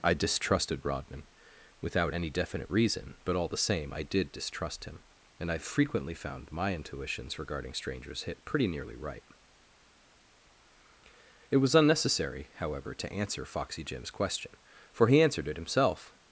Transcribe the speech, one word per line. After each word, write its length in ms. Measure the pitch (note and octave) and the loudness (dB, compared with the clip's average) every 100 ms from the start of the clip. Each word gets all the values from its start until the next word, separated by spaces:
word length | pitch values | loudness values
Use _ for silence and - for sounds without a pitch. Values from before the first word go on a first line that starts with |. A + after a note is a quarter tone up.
I 100 | E2+ | 4
distrusted 720 | E2+ - - - F#2 - C2+ | 4 2 0 2 2 2 -2
Rodman; 420 | C#2+ C2+ - - - _ - - - - | -2 -4 -6 -14 -14 _ -20 -20 -20 -8
without 340 | E2 F2+ E2 | 0 2 2
any 160 | E2 E2 | 0 0
definite 400 | D#2+ E2 D#2+ - | 0 -2 -4 0
reason, 480 | G2 A#2 F#2 C#2 - | 4 4 2 -6 -6
but 120 | - F2+ | -2 0
all 120 | E2+ | 0
the 100 | - | 0
same 360 | - F2+ C#2+ | 0 0 -2
I 80 | C2+ | -6
did 300 | - G2 D#2 | 0 0 0
distrust 520 | - - - E2 - | -4 -8 -6 -6 -6
him, 200 | - D#2 - _ _ _ | -12 -14 -18 _ _ _
and 100 | F2 | -2
I 80 | E2 | -2
frequently 560 | - - C#3 A2+ C#2+ | 0 2 2 2 -4
found 380 | - D2 C2+ - | -6 -8 -10 -8
my 220 | D#2 G2 | -2 -2
intuitions 640 | F2 D2 C#2 C2 - C#2+ - | -2 -6 -8 -6 -6 -6 -8
regarding 360 | D2+ D2 C2 | -6 -6 -6
strangers 500 | - - C2 C#2+ C#2+ | -6 -6 -8 -10 -8
hit 220 | - - - | -8 -8 -2
pretty 220 | D3+ G#2+ | 2 2
nearly 280 | D2+ B1 A#1 | 0 -8 -8
right. 280 | D2+ A1+ _ - _ _ _ _ _ _ _ _ _ _ _ _ _ _ - _ - - - - - | -8 -10 _ -20 _ _ _ _ _ _ _ _ _ _ _ _ _ _ -20 _ -20 -20 -20 -20 0
It 80 | C#3 | 4
was 160 | C3 | 6
unnecessary, 760 | D#3+ D3+ - - - D2 C2 C#2+ - | 8 8 6 2 0 -2 -6 -12 -6
however, 380 | D#2+ C#2 - | -4 -4 -6
to 180 | - - | -8 -6
answer 340 | G2 G2+ - C2 | -4 -4 -4 -6
Foxy 380 | D#2 C#2+ - | -6 -6 -8
Jim's 260 | D#2 C2 - | -8 -8 -10
question, 420 | - G2 - - - - - - | -2 -2 -2 -8 -16 -20 -20 -20
for 160 | - A2+ | 4 6
he 140 | C#3+ | 8
answered 260 | D#3+ - D2+ | 6 2 -4
it 80 | D2+ | -6
himself. 580 | D#2+ - B2+ - - - _ | 0 2 2 2 -12 -20 _